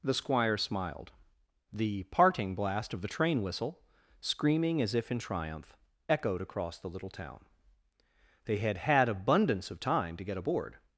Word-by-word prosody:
The 135 -2 +1
squire 120 -5 +2
smiled. 95 -4 -4 0.6
The 105 -2 -2
parting 120 - +4
blast 100 +3 -2
of 90 - -7
the - - -2
train 160 -8 +1
whistle, 95 -2 -5 0.4
screaming 160 +1 +2
as 115 -1 0
if 115 +1 -1
in 120 - -1
triumph, 80 -9 -7 0.3
echoed 90 -1 +1
across 85 -3 -6
the 95 - -8
little 95 +2 -9
town. - - -13 1.0
They 105 - -1
had 105 -2 0
had 130 - +5
abundance 100 - +2
of - - -11
time 85 0 0
to 95 - -10
get 100 -1 -5
aboard. 90 - -3
105 Hz, 160 wpm, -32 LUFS, 95-125 Hz, 1.0 s, had